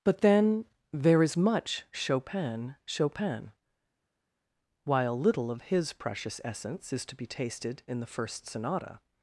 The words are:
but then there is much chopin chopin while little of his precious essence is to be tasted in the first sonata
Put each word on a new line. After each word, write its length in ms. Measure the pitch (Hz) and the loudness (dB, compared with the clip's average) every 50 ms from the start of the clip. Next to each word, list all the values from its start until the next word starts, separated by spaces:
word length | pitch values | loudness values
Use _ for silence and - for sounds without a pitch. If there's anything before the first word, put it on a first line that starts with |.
| _ | _
but 180 | 202 185 - | 0 2 4
then 440 | - 208 202 208 214 214 214 220 226 _ _ _ _ _ | 6 6 8 8 6 4 2 0 -4 _ _ _ _ _
there 300 | - 147 131 165 165 160 | -6 2 6 6 8 8
is 160 | 165 156 - | 6 4 4
much 480 | 170 180 220 220 175 - - - - - _ | 2 2 4 2 0 -2 -4 -8 -8 -8 _
chopin 840 | - - - - 139 131 - - - 196 170 123 113 113 120 127 139 _ _ | -10 -8 -2 0 0 0 0 -4 -6 -4 -4 -4 -4 -6 -8 -8 -10 _ _
chopin 640 | - - - 151 147 - - 208 190 120 110 - 107 - _ _ _ _ _ _ _ _ _ _ _ _ _ _ _ _ _ _ _ _ _ _ _ _ _ _ | -10 -2 0 0 0 0 -2 -4 -4 -4 -6 -8 -14 -18 _ _ _ _ _ _ _ _ _ _ _ _ _ _ _ _ _ _ _ _ _ _ _ _ _ _
while 340 | 143 139 131 127 120 120 | 0 2 2 2 2 0
little 340 | 120 151 214 226 - 120 117 | 2 2 2 2 2 -2 -4
of 120 | 117 120 - | -4 -6 -4
his 300 | - 185 180 160 - - | 0 0 0 0 -2 -8
precious 480 | _ - 117 104 - - 107 - - - | _ -6 -6 -6 -6 -8 -10 -10 -8 -8
essence 480 | 120 107 - - 104 147 - - - | -8 -8 -6 -8 -8 -8 -8 -8 -6
is 140 | 135 123 - | -6 -6 -6
to 80 | - - | -10 -10
be 120 | - 123 | -12 -12
tasted 560 | - - - 131 120 - - - 117 127 - _ | -10 -6 -6 -6 -6 -6 -6 -8 -8 -8 -8 _
in 140 | - 127 120 | -8 -8 -6
the 60 | 117 | -6
first 400 | - - - 113 107 - - _ | -6 -6 -8 -6 -6 -8 -14 _
sonata 520 | - - 113 110 135 185 180 - - - - _ _ _ _ | -10 -8 -6 -4 -2 -4 -4 -6 -8 -16 -18 _ _ _ _